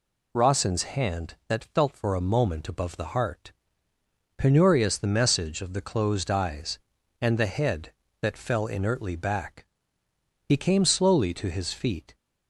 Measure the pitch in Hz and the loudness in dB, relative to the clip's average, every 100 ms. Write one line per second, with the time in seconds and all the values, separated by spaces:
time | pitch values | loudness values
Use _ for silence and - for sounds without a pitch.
0 | _ _ _ 120 127 143 104 87 - - | _ _ _ 2 4 4 0 -2 -4 -2
1 | 113 85 82 - _ 110 - - 147 - | -2 -4 -8 -14 _ -4 -2 0 0 0
2 | 104 92 92 117 113 80 - 85 90 - | -2 0 2 2 2 -2 -8 -6 -6 -6
3 | 85 123 107 76 - _ _ _ _ _ | -6 -4 -4 -6 -20 _ _ _ _ _
4 | _ _ _ - 135 143 190 151 104 - | _ _ _ 0 4 6 6 4 2 0
5 | 101 104 120 - 80 78 92 95 - 113 | 0 2 2 0 -4 -8 -8 -8 -4 -2
6 | 107 104 92 98 90 76 78 - _ _ | 0 0 0 -2 -2 -6 -10 -10 _ _
7 | _ _ 120 113 107 117 147 82 - _ | _ _ -2 0 0 -2 -2 -4 -10 _
8 | _ _ 107 - - 117 110 104 98 123 | _ _ -6 -6 -2 -2 -2 -2 -2 -2
9 | 101 82 95 101 78 - _ _ _ _ | -4 -4 -2 -2 -4 -18 _ _ _ _
10 | _ _ _ _ _ 139 - 196 185 - | _ _ _ _ _ 0 2 2 2 4
11 | 185 175 92 85 98 87 87 - 127 87 | 4 4 2 -2 -4 -4 -6 -6 -4 -4
12 | - _ _ _ | -10 _ _ _